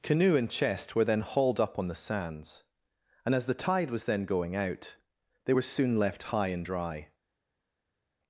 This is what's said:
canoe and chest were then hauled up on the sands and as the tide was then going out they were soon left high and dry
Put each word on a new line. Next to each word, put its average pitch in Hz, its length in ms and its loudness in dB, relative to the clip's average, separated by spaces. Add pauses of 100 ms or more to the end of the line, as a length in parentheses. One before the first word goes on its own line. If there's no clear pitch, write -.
canoe 165 340 4
and 117 140 2
chest - 460 -2
were 113 100 4
then 107 160 2
hauled 127 380 2
up 107 180 0
on 95 80 -2
the 92 100 -4
sands 85 680 -4 (600)
and 127 120 2
as 127 100 0
the 123 80 0
tide 185 380 0
was 117 140 -2
then 101 200 0
going 90 300 0
out 98 400 -4 (500)
they 131 80 2
were 131 240 2
soon 123 240 2
left 101 240 0
high 104 240 0
and 87 180 -4
dry 85 460 -6 (1200)